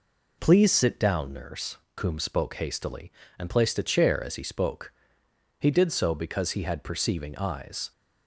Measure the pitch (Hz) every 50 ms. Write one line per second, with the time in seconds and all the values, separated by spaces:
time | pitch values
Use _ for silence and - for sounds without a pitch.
0 | _ _ _ _ _ _ _ _ - 156 175 202 214 196 - - - 120 - _
1 | - 101 90 80 71 69 67 65 - - - - - - - _ _ _ _ -
2 | - 92 80 78 - - - 87 78 - - - 82 73 - - - 76 60 -
3 | 87 - _ - - - _ - 90 85 - 120 117 - - - 95 - - 170
4 | 170 113 76 67 60 - - - - - - - 92 78 - - - - _ _
5 | _ _ _ _ _ _ _ _ _ _ _ _ - 147 139 175 185 170 - -
6 | - 85 80 76 80 80 - 101 90 - - 104 85 90 85 78 _ - 85 -
7 | - - 95 80 71 73 73 - 98 92 73 69 - - - - - - _ _
8 | _ _ _ _ _